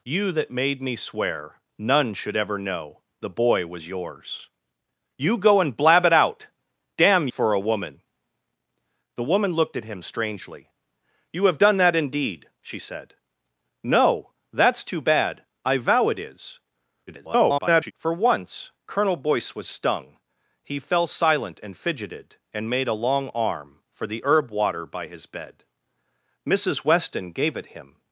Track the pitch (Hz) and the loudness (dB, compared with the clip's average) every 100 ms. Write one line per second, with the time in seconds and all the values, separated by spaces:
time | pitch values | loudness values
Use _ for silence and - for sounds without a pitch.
0 | - 175 202 156 - 127 139 139 131 117 | -4 -2 0 -2 -2 -2 -2 -2 -4 -6
1 | - 107 95 78 76 - _ - 110 143 | -6 -2 -2 -2 -10 -18 _ -8 2 2
2 | 127 101 107 107 101 101 98 87 76 - | 2 -4 -4 -2 -2 -4 -4 -6 -6 -16
3 | _ _ 104 87 120 104 85 87 80 92 | _ _ -10 0 2 2 0 -8 -8 -8
4 | 85 69 - - - _ _ _ _ _ | -8 -10 -14 -14 -14 _ _ _ _ _
5 | _ - 151 226 202 202 160 110 151 170 | _ -4 0 4 6 6 2 2 4 6
6 | 170 160 107 - - _ _ _ _ - | 6 4 4 -2 -20 _ _ _ _ 2
7 | 175 185 139 - 113 101 104 110 82 67 | 4 4 0 0 2 2 0 -2 -4 -12
8 | _ _ _ _ _ _ _ _ _ _ | _ _ _ _ _ _ _ _ _ _
9 | _ - 123 196 202 165 160 123 110 98 | _ -6 0 2 2 0 0 -2 -8 -10
10 | - - 110 104 - 78 _ _ _ _ | -8 -4 -4 -6 -12 -16 _ _ _ _
11 | _ _ _ 170 196 147 208 196 180 165 | _ _ _ 2 2 6 4 6 4 4
12 | 143 147 127 87 - _ - 98 - 80 | 0 -2 -4 -6 -16 _ -14 -12 -10 -12
13 | 69 _ _ _ _ _ _ _ 117 185 | -12 _ _ _ _ _ _ _ 0 4
14 | 233 87 - _ _ 113 208 247 - 170 | 4 2 -6 _ _ 2 2 2 -8 -4
15 | 139 151 101 80 _ _ 131 135 123 240 | 0 2 0 -4 _ _ -2 0 2 2
16 | 196 101 73 67 - - _ _ _ _ | 2 -2 -8 -14 -18 -20 _ _ _ _
17 | - 85 185 233 180 143 - 165 - _ | -20 -18 -2 2 2 2 2 2 0 _
18 | 165 170 240 139 92 - - _ - - | -4 0 2 0 -4 -14 -16 _ -6 -2
19 | 208 170 143 131 - 107 95 - 135 95 | 0 0 0 0 0 -8 -10 -4 -2 -2
20 | 67 _ _ _ _ _ - 143 _ 175 | -6 _ _ _ _ _ -10 -10 _ 0
21 | 170 - 165 151 101 - 104 92 - 143 | 0 0 2 2 -2 -8 -14 -6 -6 -4
22 | 98 78 71 _ _ 110 110 123 127 110 | -8 -10 -16 _ _ -6 -2 -2 0 0
23 | 120 139 135 117 110 80 71 71 _ _ | 0 0 0 -2 -2 -2 -8 _ _ _
24 | 107 110 139 156 131 104 104 85 85 90 | -6 -4 2 2 2 0 0 -2 -8 -8
25 | 82 85 - 87 76 _ _ _ _ _ | -10 -12 -12 -12 -12 _ _ _ _ _
26 | _ _ _ _ 139 190 185 147 147 165 | _ _ _ _ -2 0 0 -2 2 2
27 | - 113 90 85 156 113 - 82 69 80 | 2 -6 -6 -2 -2 -4 -12 -16 -18 _
28 | _ | _